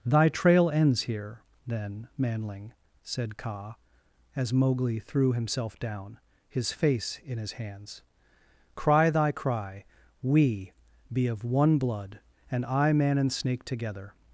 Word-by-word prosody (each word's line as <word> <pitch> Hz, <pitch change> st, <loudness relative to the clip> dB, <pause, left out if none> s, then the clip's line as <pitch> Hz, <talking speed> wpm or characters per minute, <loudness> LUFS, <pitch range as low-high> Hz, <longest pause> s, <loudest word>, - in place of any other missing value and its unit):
"Thy 150 Hz, +5 st, +6 dB
trail 175 Hz, +1 st, +6 dB
ends 150 Hz, -7 st, +3 dB
here, 110 Hz, -1 st, -7 dB, 0.2 s
then, 110 Hz, -1 st, -6 dB
Manling?" 110 Hz, -4 st, -4 dB, 0.3 s
said 115 Hz, -4 st, -5 dB
Kaa, 105 Hz, 0 st, -9 dB, 0.6 s
as 125 Hz, -3 st, -2 dB
Mowgli 130 Hz, -3 st, +2 dB
threw 130 Hz, +4 st, +1 dB
himself 115 Hz, -1 st, -3 dB
down, 105 Hz, 0 st, -9 dB, 0.3 s
his 125 Hz, -5 st, -2 dB
face 135 Hz, -, 0 dB
in 125 Hz, -4 st, -7 dB
his 105 Hz, -2 st, -6 dB
hands. 105 Hz, -4 st, -11 dB, 0.8 s
"Cry 155 Hz, +2 st, +5 dB
thy 155 Hz, -1 st, +3 dB
cry. 105 Hz, -9 st, -4 dB, 0.4 s
We 130 Hz, -9 st, +3 dB, 0.4 s
be 125 Hz, +1 st, +1 dB
of 115 Hz, -2 st, -4 dB
one 145 Hz, +6 st, +4 dB
blood, 105 Hz, -6 st, -5 dB, 0.3 s
and 125 Hz, 0 st, -2 dB
I 140 Hz, +4 st, +3 dB
man 140 Hz, -1 st, +3 dB
and 135 Hz, -1 st, +2 dB
snake 125 Hz, -1 st, -2 dB
together." 105 Hz, -5 st, -7 dB
120 Hz, 135 wpm, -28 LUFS, 105-135 Hz, 0.8 s, Thy